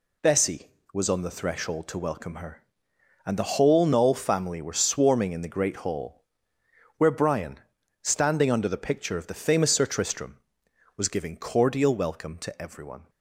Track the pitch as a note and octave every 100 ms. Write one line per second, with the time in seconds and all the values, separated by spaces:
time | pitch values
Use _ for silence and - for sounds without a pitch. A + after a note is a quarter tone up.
0 | _ _ D#3+ D3 - D#2 - _ _ G2
1 | G2 F#2 F2 - F#2 D#2+ - D#2+ D#2+ F#2
2 | E2+ D#2 F2+ D#2 E2+ - _ _ _ _
3 | _ _ - G2 - - C#3 D#3+ E3+ B2
4 | B2+ C3+ - G2 F#2 E2+ D#2 - - -
5 | C3+ B2+ G2 E2+ E2+ F#2+ G2 - F#2 D2+
6 | B1 _ _ _ _ _ _ _ _ _
7 | D#3+ C#3 D3+ C3 D#2 C2+ _ _ _ _
8 | - - D3 D#3 C#3 A#2 G2+ F#2 - C#3
9 | - F2 - - - D#3+ D3+ - C3+ -
10 | G2 - C2 - _ _ _ _ _ -
11 | G2 G2+ E2 F2 - A#2 B2+ C3+ C#3 A2+
12 | E2+ D#2+ D#2+ E2+ - - E2+ - D2 C2
13 | D#2 _